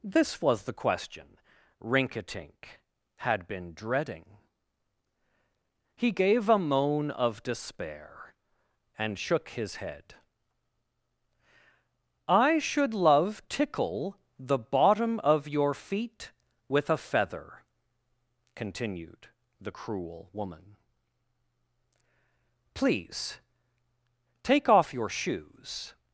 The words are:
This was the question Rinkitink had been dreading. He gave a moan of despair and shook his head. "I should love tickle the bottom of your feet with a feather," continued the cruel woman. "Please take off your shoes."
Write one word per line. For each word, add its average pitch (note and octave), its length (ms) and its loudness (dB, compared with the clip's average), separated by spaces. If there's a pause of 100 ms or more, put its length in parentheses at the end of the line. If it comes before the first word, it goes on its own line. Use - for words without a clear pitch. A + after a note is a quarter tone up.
This C#4 380 2
was B2+ 220 2
the - 100 -6
question - 640 -4 (420)
Rinkitink - 1000 -4 (360)
had G#2+ 300 -2
been F2+ 260 -8
dreading. A2+ 640 -6 (1600)
He A#3+ 160 0
gave G3+ 380 2
a A3+ 80 8
moan D3 540 0
of A#2+ 320 -2
despair D#2 920 -10 (640)
and G#2+ 220 -4
shook - 300 -2
his A2 260 -8
head. D2+ 400 -12 (2000)
"I B3+ 300 6
should C#4 380 0
love F3 560 4
tickle B2+ 680 -2 (220)
the C3 200 0
bottom G3+ 600 4
of D3+ 260 4
your C#3+ 280 0
feet - 580 -8 (340)
with C#3+ 220 2
a D#3+ 80 4
feather," F2+ 680 -2 (880)
continued F#2+ 760 -8 (320)
the F#2+ 120 -10
cruel F2 600 -10
woman. G2 440 -10 (2000)
"Please - 680 -4 (1040)
take C#4+ 240 2
off G3 260 6
your A2+ 160 -4
shoes." - 840 -8 (180)